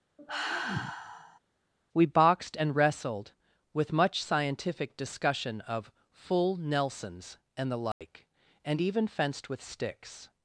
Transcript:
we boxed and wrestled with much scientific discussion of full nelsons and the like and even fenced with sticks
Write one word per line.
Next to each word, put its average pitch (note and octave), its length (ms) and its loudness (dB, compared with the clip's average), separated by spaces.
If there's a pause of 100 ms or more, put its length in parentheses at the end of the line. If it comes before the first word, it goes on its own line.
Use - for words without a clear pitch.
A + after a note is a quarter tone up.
(1900)
we E3+ 120 6
boxed E3 500 6
and D3+ 180 0
wrestled C#3 600 0 (400)
with D3+ 180 0
much D#3+ 320 2
scientific D3 720 -2
discussion C3 680 -2
of A2+ 280 -6 (180)
full F3+ 460 0
nelsons C#3 840 -2 (200)
and C3 120 -2
the B2 80 0
like - 520 -6 (340)
and D3+ 160 0
even G3+ 300 2
fenced - 400 -2
with C3 120 -6
sticks - 680 -10 (160)